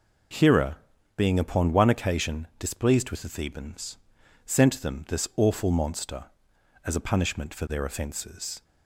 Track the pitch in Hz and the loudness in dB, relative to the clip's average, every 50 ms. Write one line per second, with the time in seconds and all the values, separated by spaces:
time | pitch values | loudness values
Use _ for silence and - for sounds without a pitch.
0 | _ _ _ _ _ _ - - 156 156 131 82 67 69 71 - _ _ _ _ | _ _ _ _ _ _ 0 4 6 6 8 6 4 0 -6 -12 _ _ _ _
1 | _ _ _ - 101 95 92 92 85 - - 95 87 85 80 95 107 117 117 - | _ _ _ 0 2 4 4 2 0 2 2 2 2 4 6 6 6 6 4 2
2 | - 95 87 85 - - 78 78 82 - _ _ - - - _ - 120 131 123 | 0 -2 -2 -2 -2 -4 -6 -8 -10 -12 _ _ -10 -10 -6 _ 2 2 4 2
3 | - - 92 - - - - - 78 71 - 69 69 76 85 - - - - _ | 2 -4 -10 -10 -10 -12 -8 -6 -8 -8 -8 -10 -12 -12 -12 -12 -14 -14 -14 _
4 | _ _ _ _ _ _ _ _ _ - - - 131 135 - - - 78 65 69 | _ _ _ _ _ _ _ _ _ -2 4 4 6 4 4 0 -6 -6 -6 -6
5 | 78 - 87 80 - - _ - 110 107 - - - 92 87 82 76 76 - - | -6 -6 -4 -4 -4 -6 _ 2 2 2 2 2 0 0 0 0 0 -2 -4 -8
6 | - - 73 65 67 _ _ _ _ _ _ _ _ _ _ _ _ - 80 80 | -10 -10 -12 -14 -14 _ _ _ _ _ _ _ _ _ _ _ _ -4 -4 -4
7 | - - 110 95 87 - - - 71 76 - - 82 73 76 71 71 69 - - | -2 0 0 0 0 0 -4 -6 -10 -10 -8 -10 -8 -6 -4 -4 -4 -6 -6 -8
8 | 76 73 - - - - 95 - - - - - _ _ _ _ _ | -8 -8 -8 -12 -12 -12 -14 -14 -12 -12 -12 -14 _ _ _ _ _